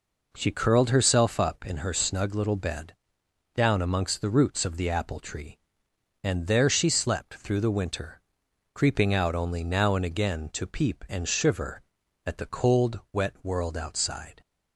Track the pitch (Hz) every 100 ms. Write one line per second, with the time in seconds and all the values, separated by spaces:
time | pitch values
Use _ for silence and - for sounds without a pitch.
0 | _ _ _ - 104 - 113 117 123 131
1 | - 123 117 - 85 - - 82 85 87
2 | - 95 104 104 107 101 90 76 80 _
3 | _ _ _ _ _ - 117 101 87 92
4 | 95 - 107 123 127 - - 85 87 85
5 | - 82 - 78 73 - _ _ _ _
6 | _ _ 98 90 85 113 139 - 170 -
7 | 123 - - - - 101 113 101 90 -
8 | - - _ _ _ _ _ - 143 -
9 | 101 98 87 85 87 87 85 92 104 95
10 | 87 85 104 80 78 - 90 - 143 -
11 | - 95 85 - 160 104 67 - _ _
12 | _ _ - - - - 123 123 123 110
13 | _ 101 95 - 95 90 85 82 78 -
14 | - 73 78 - _ _ _